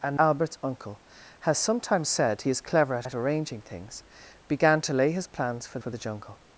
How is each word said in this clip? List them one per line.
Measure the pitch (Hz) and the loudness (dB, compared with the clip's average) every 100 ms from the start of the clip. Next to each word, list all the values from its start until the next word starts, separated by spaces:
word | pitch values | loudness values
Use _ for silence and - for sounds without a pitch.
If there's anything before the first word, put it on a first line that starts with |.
And | 139 143 | -2 4
Albert's | 156 147 160 - | 4 4 0 -2
uncle | 135 123 104 104 - - - - | -6 -6 -10 -14 -18 -20 -20 -4
has | - 147 | 0 2
sometimes | - 233 - 190 151 | 2 0 0 0 0
said | - 127 107 | 2 2 2
he | 135 | 0
is | 131 | -2
clever | - 165 139 | 2 2 2
at | 123 | 0
at | 123 | -4
arranging | 127 127 156 156 113 | -2 0 0 -4 -8
things | - 90 101 - - - - - _ | -12 -14 -12 -16 -18 -20 -20 -20 _
began | 143 160 156 | 4 4 4
to | - | 2
lay | 131 139 | 2 2
his | 175 180 | 0 -6
plans | - 123 120 - | -4 -4 -4 -10
for | 127 | -10
for | 120 | -8
the | 113 | -8
jungle. | 113 107 - 101 _ | -8 -8 -12 -20 _